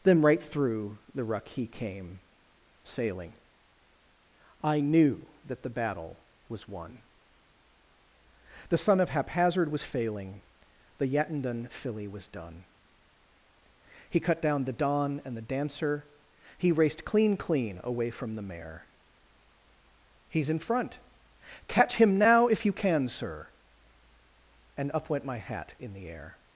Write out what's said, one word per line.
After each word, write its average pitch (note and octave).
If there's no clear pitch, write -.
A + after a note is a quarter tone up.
Then F3+
right D3+
through A2
the C3+
ruck A2
he A#2+
came F#2+
sailing F#2
I D3+
knew D3
that C3
the C3
battle G#2+
was A2+
won G2
The E3
son F#3+
of F#3
Haphazard E3+
was D3
failing, G#2
The C#3
Yattendon C3
filly G#2+
was G2
done; E2
He E3+
cut E3
down D3
the C3
Don C#3+
and B2
the A2+
Dancer, C#3+
He F3+
raced D#3
clean G#3+
clean A#2
away A#2+
from A2+
the G#2
mare E2
He's D3+
in D#3+
front! A3+
Catch -
him G3+
now A#3
if A3+
you G3+
can, D#3
sir! D#2+
And C#3
up -
went C#3+
my B2+
hat G2
in A2+
the F#2+
air! D#2+